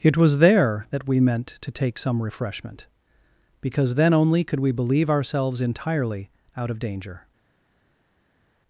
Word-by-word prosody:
It 155 -2 +4
was 155 -4 +5
there 150 - +5
that 140 -1 -6
we 130 -1 +2
meant 125 -1 0
to - - -9
take 130 -4 -4
some 120 -3 -2
refreshment, 110 - -9 0.8
because 130 -1 -1
then 160 +3 +4
only 160 +2 +3
could 145 -2 -4
we 135 0 +1
believe 130 +6 0
ourselves 135 -3 -1
entirely 120 -5 -4 0.3
out 120 -1 -6
of 115 -2 -6
danger. 95 -5 -9
130 Hz, 145 wpm, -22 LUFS, 120-150 Hz, 0.8 s, was